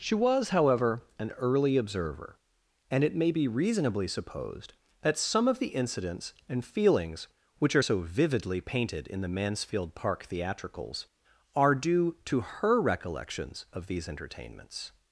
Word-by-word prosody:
She 220 - +1
was, 250 +2 +3
however, 125 -9 +4 0.2
an 110 +1 -4
early 135 +2 +3
observer, 95 - -4 0.5
and 130 +2 +3
it 150 - +3
may 165 0 +3
be 160 -4 +1
reasonably 125 - +1
supposed - - -8 0.3
that 155 0 +3
some 220 +9 +3
of 260 -2 +3
the - - -1
incidents 100 -9 -4 0.2
and 125 -1 -3
feelings 90 - +2 0.3
which 145 -1 +3
are 140 - +7
so 105 -7 +2
vividly 95 - 0
painted 120 +3 -3
in 95 -1 -6
the 95 - -4
Mansfield 95 -3 -3
Park - - -2
theatricals 90 +2 -7 0.5
are 140 0 +7
due 170 +5 +2
to 130 -4 +1
her 230 - +2
recollections - - -3
of 95 -1 -10
these 90 -3 -5
entertainments. - - -11
125 Hz, 145 wpm, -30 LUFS, 95-160 Hz, 0.5 s, are